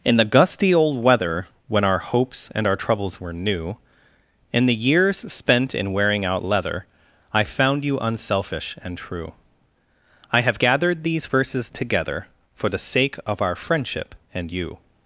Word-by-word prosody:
In 115 Hz, -, +4 dB
the 115 Hz, -, +6 dB
gusty 185 Hz, -, +5 dB
old 155 Hz, -7 st, +3 dB
weather, 95 Hz, -8 st, +3 dB, 0.2 s
When 105 Hz, -2 st, +1 dB
our 95 Hz, -2 st, +3 dB
hopes 125 Hz, +1 st, -1 dB
and 110 Hz, -, -2 dB
our 95 Hz, -1 st, +3 dB
troubles 100 Hz, -4 st, -3 dB
were 85 Hz, -1 st, -9 dB
new, 90 Hz, +1 st, -4 dB, 0.7 s
In 120 Hz, +1 st, +3 dB
the 125 Hz, -2 st, +4 dB
years 175 Hz, -, +2 dB
spent 125 Hz, +1 st, +2 dB
in 100 Hz, -1 st, -3 dB
wearing 100 Hz, 0 st, +1 dB
out 95 Hz, -1 st, -1 dB
leather, 95 Hz, +1 st, -2 dB, 0.5 s
I 110 Hz, 0 st, +4 dB
found 135 Hz, +5 st, +1 dB
you 140 Hz, -2 st, -1 dB
unselfish 110 Hz, -4 st, -3 dB
and 90 Hz, -1 st, -9 dB
true 85 Hz, -2 st, -10 dB, 1.0 s
I 120 Hz, -, +5 dB
have 120 Hz, -4 st, 0 dB
gathered 160 Hz, +8 st, +2 dB
these 165 Hz, -1 st, -2 dB
verses 130 Hz, -2 st, -1 dB
together -, -, -3 dB, 0.3 s
For -, -, -2 dB
the -, -, -4 dB
sake 135 Hz, +2 st, +2 dB
of 105 Hz, -2 st, -4 dB
our 90 Hz, -1 st, 0 dB
friendship 155 Hz, -, -3 dB, 0.2 s
and 85 Hz, -2 st, -7 dB
you. 90 Hz, -2 st, -6 dB
115 Hz, 165 wpm, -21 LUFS, 95-135 Hz, 1.0 s, the